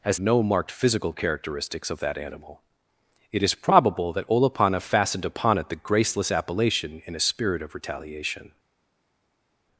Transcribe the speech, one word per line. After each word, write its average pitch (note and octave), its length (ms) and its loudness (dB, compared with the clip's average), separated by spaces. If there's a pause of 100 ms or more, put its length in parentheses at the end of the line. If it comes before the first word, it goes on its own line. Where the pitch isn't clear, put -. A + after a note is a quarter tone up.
As G2+ 160 0
no A2+ 220 4
marked G2+ 280 0
physical G#2+ 440 0
characteristics D#2 760 -6
of D#2+ 100 -6
that D2 180 -4
animal, D2 420 -12 (720)
it G2 100 0
is G2 120 2
probable G#2+ 580 4
that F#2 160 -4
Olopana A2 540 4
fastened G2 420 0
upon G#2 340 2
it D#2+ 120 -4
the - 60 -4
graceless G#2 540 0
appellation F2 760 -2
in E2+ 100 -10
a D#2 40 -8
spirit F#2 420 -2
of D2+ 120 -12
retaliation. D2+ 800 -10 (1300)